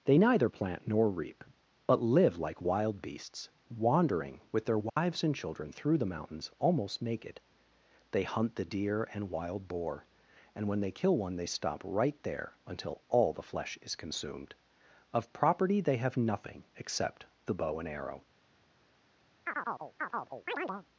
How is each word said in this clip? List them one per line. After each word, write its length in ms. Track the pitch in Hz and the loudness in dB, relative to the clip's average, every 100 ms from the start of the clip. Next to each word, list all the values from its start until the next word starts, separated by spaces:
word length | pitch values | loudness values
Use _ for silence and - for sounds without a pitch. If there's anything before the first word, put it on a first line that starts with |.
They 120 | - | 6
neither 340 | 147 220 233 117 | 8 8 6 4
plant 380 | - 95 87 - | 2 -4 -4 0
nor 220 | 107 110 | 4 4
reap, 340 | 90 76 - - _ _ _ | 2 -6 -10 -20 _ _ _
but 160 | - 127 | 2 4
live 380 | 117 139 170 85 | 6 6 6 4
like 220 | 78 78 | -6 -2
wild 400 | 87 95 110 98 | 0 2 0 -2
beasts, 480 | 85 - - - - _ _ | -8 -10 -14 -14 -16 _ _
wandering 720 | 113 117 151 160 87 69 67 - | 0 4 4 4 2 -2 -12 -4
with 120 | 110 | -2
their 140 | - 110 | 0 0
wives 460 | 107 - 175 165 | 0 -2 -2 0
and 100 | 160 | -2
children 380 | 139 82 78 78 | -2 -6 -6 -10
through 240 | - 143 160 | -4 0 2
the 80 | |
mountains, 460 | 104 82 76 78 - _ | 0 -4 -8 -12 -12 _
almost 420 | 147 170 98 - | 0 2 -2 -6
naked. 400 | 120 113 107 - _ _ _ _ _ _ _ | -4 -4 -8 -16 _ _ _ _ _ _ _
They 100 | 104 | -2
hunt 320 | 90 - 113 | 0 0 0
the 100 | - | -2
deer 440 | 87 101 101 104 113 | -4 -2 0 0 -2
and 180 | 104 101 | -4 -4
wild 360 | 82 87 101 92 | -4 -4 -6 -6
boar, 380 | 90 82 71 - _ _ - - | -4 -4 -6 -12 _ _ -20 -16
and 140 | - 104 | -4 -2
when 120 | 101 | 0
they 120 | 98 | -2
kill 240 | - 190 156 | 2 2 2
one 180 | 92 | 0
they 120 | 90 85 | -4 -4
stop 340 | - 80 73 | -2 -4 -4
right 380 | 92 95 135 - | -2 0 0 0
there 320 | - 76 - - | -6 -6 -8 -12
until 360 | - 87 80 71 _ | -12 -8 -6 -8 _
all 240 | 123 92 | 4 4
the 100 | 73 | 0
flesh 340 | - 82 - - | -6 -6 -6 -10
is 140 | - | -10
consumed. 600 | - 80 - 76 71 71 - _ _ _ - _ | -10 -8 -8 -8 -10 -12 -18 _ _ _ -20 _
Of 200 | 120 - | -4 -4
property 480 | - 147 175 185 202 | 2 2 4 2 2
they 160 | 160 127 | 2 2
have 200 | 127 127 | 0 2
nothing 460 | 113 101 - - - - | 2 0 -6 -18 -20 -16
except 480 | - - - - - _ - | -8 -4 -4 -6 -20 _ -6
the 80 | |
bow 260 | 90 80 78 | -2 -2 -2
and 80 | 82 | -6
arrow." 340 | 73 69 69 _ _ _ _ _ _ _ _ _ _ _ _ - 294 240 156 143 _ - 233 - 123 - 440 320 196 - | -6 -8 -10 _ _ _ _ _ _ _ _ _ _ _ _ -8 -6 -6 -8 -10 _ -6 -6 -6 -10 -6 -4 -4 -6 -10